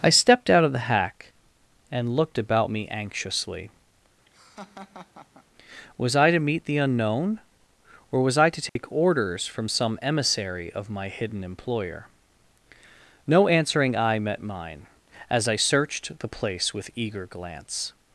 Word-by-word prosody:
I -, -, +7 dB
stepped 245 Hz, +9 st, +7 dB
out 170 Hz, -, +8 dB
of 155 Hz, -, +3 dB
the 120 Hz, -3 st, -4 dB
hack, -, -, 0 dB, 0.7 s
and 120 Hz, 0 st, -3 dB
looked 160 Hz, -3 st, 0 dB
about 110 Hz, 0 st, +1 dB
me 105 Hz, -2 st, -5 dB
anxiously. 105 Hz, -1 st, -5 dB, 2.3 s
Was 125 Hz, +3 st, -1 dB
I 145 Hz, +3 st, +7 dB
to 170 Hz, -, +4 dB
meet 150 Hz, +1 st, -1 dB
the 145 Hz, 0 st, -1 dB
Unknown? 140 Hz, -, 0 dB, 0.7 s
or 130 Hz, -, 0 dB
was 130 Hz, +1 st, +2 dB
I 155 Hz, +2 st, +8 dB
to 160 Hz, -1 st, -9 dB
take -, -, -7 dB
orders 130 Hz, -, 0 dB
from 115 Hz, -, -6 dB
some 110 Hz, 0 st, -1 dB
emissary 110 Hz, -, -1 dB
of 100 Hz, +2 st, -8 dB
my 100 Hz, -2 st, -8 dB
hidden 105 Hz, 0 st, -7 dB
employer? 90 Hz, -, -7 dB, 1.2 s
No 185 Hz, +7 st, +6 dB
answering 150 Hz, -6 st, +3 dB
eye 110 Hz, -1 st, +1 dB
met 105 Hz, 0 st, -4 dB
mine 85 Hz, -7 st, -11 dB, 0.5 s
as 120 Hz, -1 st, +1 dB
I 110 Hz, -, +2 dB
searched 140 Hz, +6 st, +1 dB
the -, -, -7 dB
place 90 Hz, 0 st, -3 dB
with 105 Hz, -2 st, -10 dB
eager 105 Hz, -5 st, -7 dB
glance. 90 Hz, -5 st, -8 dB
115 Hz, 140 wpm, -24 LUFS, 105-145 Hz, 2.3 s, out